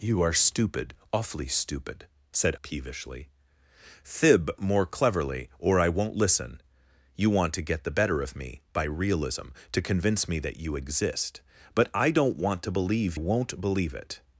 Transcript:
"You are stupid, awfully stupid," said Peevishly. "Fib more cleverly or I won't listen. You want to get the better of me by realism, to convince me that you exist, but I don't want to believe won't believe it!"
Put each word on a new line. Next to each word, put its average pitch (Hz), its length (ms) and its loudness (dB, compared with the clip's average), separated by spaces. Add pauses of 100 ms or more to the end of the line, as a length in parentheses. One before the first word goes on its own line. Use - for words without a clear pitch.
"You 104 200 4
are 82 100 2
stupid, - 600 0 (180)
awfully 107 320 -4
stupid," - 600 -4 (240)
said - 320 2
Peevishly. 65 680 -10 (680)
"Fib 101 560 4
more 98 300 2
cleverly 71 640 0 (100)
or 92 180 4
I 87 120 6
won't 98 260 0
listen. 92 460 2 (560)
You 107 120 2
want 92 260 2
to - 60 -6
get 78 220 -4
the - 80 -4
better 85 300 0
of 67 160 -6
me 64 240 -12 (120)
by 80 120 -2
realism, 76 640 -2 (240)
to 92 80 2
convince 101 480 0
me 82 100 -2
that - 160 -6
you 78 220 -6
exist, 71 640 -4 (340)
but 123 180 2
I 127 180 2
don't 139 260 2
want 90 260 -2
to 101 80 -4
believe 95 460 0
won't 92 480 -2
believe 95 340 -2
it!" - 280 -12 (180)